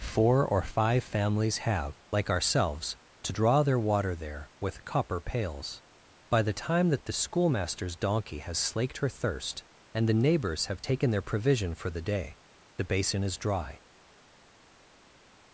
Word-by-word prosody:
Four 120 +5 +4
or 95 -3 +1
five 110 +7 +2
families 105 +1 +1
have, - - -2
like 105 -1 0
ourselves, 80 -4 +2 0.2
to - - -3
draw 120 +7 +4
their 135 -3 +3
water 100 -5 +1
there 75 -2 -10
with - - -6
copper 90 - -1
pails. 90 - -5 0.5
By 115 -2 +5
the 105 -1 0
time 170 - +2
that 140 - 0
the - - -6
schoolmaster's 100 - 0
donkey 105 -6 -2
has 85 +2 -5
slaked 115 +7 0
her 140 - +1
thirst 100 - -4 0.3
and 110 0 +2
the 110 - +4
neighbors 135 - +3
have 100 -2 -6
taken 130 0 +1
their 100 -3 0
provision 110 -6 +1
for 90 +3 -6
the 85 -1 -7
day, 100 -8 -3 0.4
the - - -2
basin 95 +1 +1
is 95 -2 -2
dry. 95 -6 -4
105 Hz, 155 wpm, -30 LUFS, 90-120 Hz, 0.5 s, By